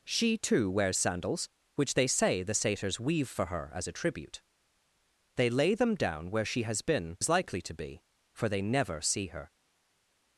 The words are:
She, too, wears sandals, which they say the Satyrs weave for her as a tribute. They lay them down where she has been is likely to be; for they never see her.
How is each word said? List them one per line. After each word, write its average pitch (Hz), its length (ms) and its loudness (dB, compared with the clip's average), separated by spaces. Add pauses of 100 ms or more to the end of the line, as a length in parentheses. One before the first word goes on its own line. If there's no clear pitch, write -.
She, 226 340 2
too, 131 320 2
wears 95 280 2
sandals, 95 540 0 (260)
which 143 180 0
they 131 140 4
say 127 360 2
the 104 100 -2
Satyrs 104 460 0
weave 139 300 0
for 98 160 -2
her 80 280 -6
as 90 140 -6
a 107 40 -6
tribute. - 500 -6 (960)
They 123 140 4
lay 147 260 4
them 233 200 2
down 87 360 -2
where 110 140 0
she 120 180 -2
has 110 180 -2
been 87 360 -2
is - 100 -2
likely 160 340 0
to - 120 -10
be; 76 280 -10 (300)
for - 160 -2
they 98 140 0
never 107 400 0
see 98 260 -2
her. 78 220 -12 (880)